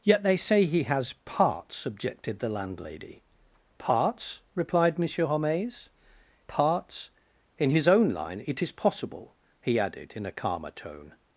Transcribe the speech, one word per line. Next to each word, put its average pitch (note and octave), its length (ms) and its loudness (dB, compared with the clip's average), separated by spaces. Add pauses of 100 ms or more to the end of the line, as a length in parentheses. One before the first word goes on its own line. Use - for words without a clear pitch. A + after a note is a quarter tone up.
"Yet G3+ 200 4
they F#3+ 120 4
say G3+ 300 4
he D#3 180 0
has C3 300 -2
parts," - 720 -2
objected G#2+ 540 -6
the A#2 100 -2
landlady. E2 720 -8 (560)
"Parts!" - 600 0 (160)
replied E3+ 420 2
Monsieur E3+ 300 0
Homais; D#3 640 -2 (580)
"parts! - 640 -2 (480)
In D3 120 2
his D#3 200 4
own G3 220 6
line E2+ 360 -6
it D3+ 160 -2
is D#3 80 -4
possible," - 640 -4 (260)
he A#2 160 0
added F2+ 380 -4
in G#2 100 -6
a F#2 60 -6
calmer E2+ 400 -4
tone. D2+ 440 -16 (220)